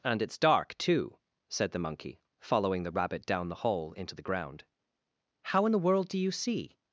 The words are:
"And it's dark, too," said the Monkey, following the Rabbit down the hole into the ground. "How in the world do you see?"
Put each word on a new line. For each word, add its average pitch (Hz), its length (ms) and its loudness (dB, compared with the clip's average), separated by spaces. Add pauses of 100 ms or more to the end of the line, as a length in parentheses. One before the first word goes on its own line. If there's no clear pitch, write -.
"And 113 180 0
it's - 160 -4
dark, 135 400 4
too," 143 400 0 (320)
said 101 220 0
the 92 80 -2
Monkey, 78 400 -6 (200)
following 95 440 2
the 85 80 -4
Rabbit 87 340 -2
down 90 240 -2
the 82 60 -6
hole 87 380 -2
into 90 240 -10
the 78 60 -14
ground. 80 420 -6 (800)
"How 196 220 2
in 220 60 4
the 214 80 4
world 185 300 2
do 196 80 -4
you 185 140 0
see?" 180 460 -6 (160)